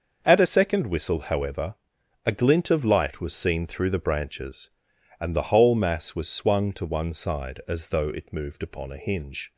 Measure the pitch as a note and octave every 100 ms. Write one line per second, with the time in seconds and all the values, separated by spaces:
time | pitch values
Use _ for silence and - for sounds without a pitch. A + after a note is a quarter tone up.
0 | _ _ - F#3 F3+ F#3+ G3 G3+ A#2 E2
1 | - E2 - D2 C#2 C#2+ D#2+ - _ _
2 | _ _ - G#2 B2 E3 - D#3+ A#2+ G2
3 | D2+ - E2 - F2+ E2 E2+ - F#2 F#2
4 | E2+ D2+ D2 - C2+ - - _ _ _
5 | _ _ E2+ D#2+ - G#2+ A#2+ A#2 F#2 D#2+
6 | - E2+ D#2+ - A2 G2+ G2+ - E2+ D#2+
7 | E2 D#2+ G2 D2 C2 C2 - E2+ - D#2+
8 | D2+ D#2+ - E2 D2 - - - C2+ C#2
9 | - F#2+ C#2+ C2+ -